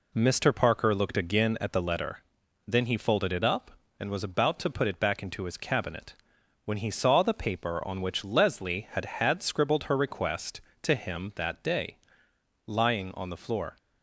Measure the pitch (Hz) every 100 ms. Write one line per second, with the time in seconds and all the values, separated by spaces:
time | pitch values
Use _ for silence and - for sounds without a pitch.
0 | _ 113 120 127 147 - 120 110 110 101
1 | 101 104 87 104 110 113 101 92 87 85
2 | 76 - _ _ _ _ - 117 120 113
3 | - 104 95 90 113 202 - - _ _
4 | 101 98 98 92 123 170 170 - 113 92
5 | 104 101 98 - - - - 127 90 85
6 | - - _ _ _ _ - 107 110 -
7 | 131 147 185 - - 92 85 85 - 95
8 | 92 - 98 120 208 - 92 90 - -
9 | - - 117 175 - - 143 151 - 135
10 | 139 - 87 78 - - - _ - 139
11 | - 85 98 - 85 - - 170 87 -
12 | _ _ _ _ _ _ - 107 117 113
13 | 92 - 92 87 - 110 82 - _ _